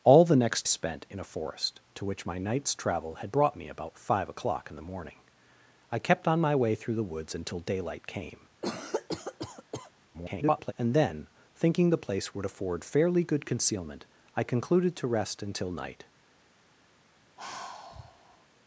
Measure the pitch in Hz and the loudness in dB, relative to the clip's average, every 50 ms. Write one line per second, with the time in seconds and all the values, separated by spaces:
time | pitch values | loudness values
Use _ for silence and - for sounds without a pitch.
0 | _ 123 135 160 175 165 165 127 120 113 - - - - - - - 85 78 69 | _ 12 12 12 10 10 8 6 6 4 2 0 0 -2 -2 0 -2 -6 -4 -6
1 | - _ 101 95 87 - - 90 78 69 - - - - _ - _ _ _ - | -12 _ -10 -10 -10 -8 -8 -6 -6 -6 -6 -6 -6 -6 _ -10 _ _ _ -8
2 | 101 98 98 - - 92 87 92 92 101 117 143 139 - - - - 107 87 82 | -6 -6 -6 -4 -6 -6 -4 -2 -2 0 0 0 0 -2 -4 -2 -2 0 0 0
3 | 80 80 76 - - 101 113 139 147 147 - - 78 76 71 - 78 82 _ - | -4 -6 -10 -8 -10 -2 2 4 2 2 2 -4 -12 -12 -10 -10 -10 -10 _ -14
4 | - - 113 98 87 - - - - 120 82 - - - 82 73 78 87 92 92 | -2 0 0 0 0 -4 -8 -6 -4 -2 -4 -4 -6 -10 -14 -12 -10 -10 -10 -10
5 | 80 73 - - _ _ _ _ _ _ _ _ - _ _ _ _ _ 120 113 | -10 -12 -16 -20 _ _ _ _ _ _ _ _ -20 _ _ _ _ _ -6 -6
6 | - - 180 - - 170 160 165 165 147 147 135 123 110 110 - - - 113 113 | 2 0 0 2 2 0 2 2 2 2 2 2 2 2 2 0 -2 -4 -2 -2
7 | 110 92 80 80 80 - - 82 82 - 98 87 85 - 101 92 87 80 76 - | -2 -4 -6 -8 -8 -6 -8 -8 -6 -6 -6 -6 -4 -4 -4 -4 -4 -6 -8 -8
8 | - - - 104 82 69 - - - _ _ _ - - - - - - - - | -12 -10 -8 -8 -8 -8 -14 -16 -20 _ _ _ -8 -8 -8 -8 -8 -6 -6 -6
9 | - _ - - - - - _ 320 - - - - _ - - - - _ _ | -6 _ -10 -8 -8 -12 -12 _ -14 -14 -14 -20 -14 _ -14 -14 -14 -16 _ _
10 | _ _ _ 78 85 87 101 90 139 151 151 - - - - - 123 117 123 156 | _ _ _ -12 -10 -8 -6 0 2 2 2 2 -2 -10 -4 -2 0 2 4 4
11 | 147 92 78 78 - - _ - - _ _ - - 170 165 - 175 175 170 165 | 4 4 0 -6 -12 -14 _ -20 -20 _ _ 2 2 2 4 6 4 4 4 2
12 | - - 101 98 - - - 101 95 98 - - 101 92 87 82 - - - 143 | 0 -4 -4 -4 -4 -6 -8 -6 -6 -6 -6 -4 -4 -2 -2 -4 -6 0 2 2
13 | 165 175 180 175 170 - 156 143 - - 135 117 - - 113 95 85 76 71 82 | 4 4 4 2 2 2 0 -2 0 -2 -2 0 0 0 0 -2 -4 -8 -12 -14
14 | - _ _ _ _ _ _ 117 117 - 131 120 - - 175 185 180 180 - - | -16 _ _ _ _ _ _ -2 -2 0 0 -2 2 4 2 4 4 2 -2 -2
15 | - 127 117 107 98 - - - 104 101 98 - 98 90 90 76 67 67 62 _ | -2 0 0 0 0 -2 -6 -8 -8 -6 -4 -4 -4 -4 -4 -6 -8 -10 -12 _
16 | - _ _ _ _ _ _ _ _ _ _ _ _ _ _ _ _ _ _ _ | -20 _ _ _ _ _ _ _ _ _ _ _ _ _ _ _ _ _ _ _
17 | _ _ _ _ _ _ _ - - - - - - - - - - - - - | _ _ _ _ _ _ _ -16 -14 -12 -12 -12 -12 -12 -14 -16 -16 -16 -18 -18
18 | - - - _ _ - - _ _ _ _ _ _ | -18 -20 -20 _ _ -20 -20 _ _ _ _ _ _